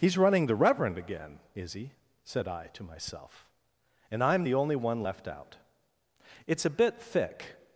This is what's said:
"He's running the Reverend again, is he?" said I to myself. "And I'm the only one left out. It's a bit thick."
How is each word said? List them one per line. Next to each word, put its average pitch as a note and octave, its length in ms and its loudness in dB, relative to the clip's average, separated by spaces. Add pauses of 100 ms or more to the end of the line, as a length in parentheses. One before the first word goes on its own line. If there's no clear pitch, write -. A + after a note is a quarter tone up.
"He's F3+ 160 4
running F#3+ 300 6
the A2+ 80 4
Reverend C3+ 420 2
again, D#2+ 440 -10 (120)
is F2+ 200 -8
he?" A#2+ 180 -10 (320)
said G#2 240 -4
I E2+ 260 -8
to - 80 -16
myself. D#2+ 680 -14 (600)
"And A2+ 140 -2
I'm E3+ 220 2
the C3 100 2
only C#3+ 240 2
one A#2 260 -2
left F#2+ 260 -4
out. D2 300 -12 (920)
It's E3 200 -2
a E3 40 4
bit A3 300 2
thick." - 560 -4 (200)